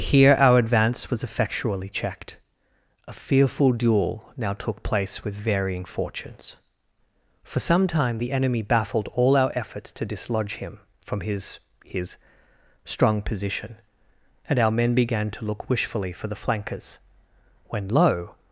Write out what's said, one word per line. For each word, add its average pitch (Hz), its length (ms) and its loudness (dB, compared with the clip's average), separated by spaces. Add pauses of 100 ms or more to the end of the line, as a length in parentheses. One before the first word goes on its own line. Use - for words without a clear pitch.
Here 135 380 6
our 127 180 6
advance 113 540 2
was 120 120 -2
effectually 101 640 -4
checked. - 500 -8 (680)
A - 60 -14
fearful 135 580 2
duel 107 640 0
now 107 180 -2
took - 280 -6
place - 420 -2
with 101 120 -6
varying 98 500 -2
fortunes. - 720 -8 (880)
For - 160 -6
some 185 260 4
time 135 320 0
the 123 160 -4
enemy 131 300 0
baffled 110 500 0
all 131 240 4
our 131 200 4
efforts - 360 -8
to - 140 -4
dislodge 107 500 -4
him 85 240 -10 (220)
from 104 180 -4
his 98 400 -4 (240)
his 90 320 -6 (680)
strong 107 380 2
position, 101 540 -4 (720)
and 127 120 2
our 110 100 4
men 120 240 2
began 117 380 0
to - 120 -10
look 104 240 -6
wishfully 101 440 -2
for - 160 -8
the 101 140 -8
flankers, - 580 -6 (640)
when 101 240 -4
lo! 104 480 2 (160)